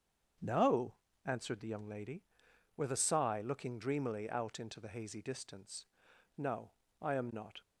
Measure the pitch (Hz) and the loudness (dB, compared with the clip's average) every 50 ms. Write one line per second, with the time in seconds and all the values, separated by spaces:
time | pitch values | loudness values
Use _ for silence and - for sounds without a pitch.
0 | _ _ _ _ _ _ _ _ - - 113 156 226 277 196 120 123 - - _ | _ _ _ _ _ _ _ _ -2 2 4 6 6 8 6 4 2 0 -6 _
1 | _ _ _ _ _ 139 131 113 - - 127 104 110 113 110 104 104 104 104 104 | _ _ _ _ _ -2 -2 -2 0 -4 -4 -4 -2 -4 -4 -4 -4 -6 -8 -6
2 | 104 123 143 196 _ _ _ _ _ - - _ _ _ _ - 151 123 135 123 | -6 -8 -8 -10 _ _ _ _ _ -20 -20 _ _ _ _ -2 0 0 2 2
3 | - - 165 156 139 117 107 107 104 120 143 - - 127 123 113 104 131 143 147 | 4 4 6 6 6 4 2 2 0 -2 -2 -2 -2 -4 -4 -2 0 2 2 4
4 | 139 120 110 104 104 107 - 123 117 107 - - 120 110 - 117 104 104 98 120 | 2 2 0 0 -2 -2 0 -2 -2 -2 -4 -6 -8 -8 -8 -8 -10 -8 -6 -6
5 | 110 104 104 107 101 135 127 - - - - 95 95 - - - - _ _ _ | -6 -6 -8 -6 -4 -4 -6 -6 -8 -12 -12 -16 -14 -12 -12 -12 -12 _ _ _
6 | _ - - - _ _ _ - 139 139 120 113 113 - _ _ _ _ _ _ | _ -20 -20 -20 _ _ _ -2 -2 0 0 -2 -4 -12 _ _ _ _ _ _
7 | - 151 139 135 123 120 113 110 107 104 - - _ _ _ _ | 0 2 2 2 2 0 -4 -6 -8 -8 -12 -16 _ _ _ _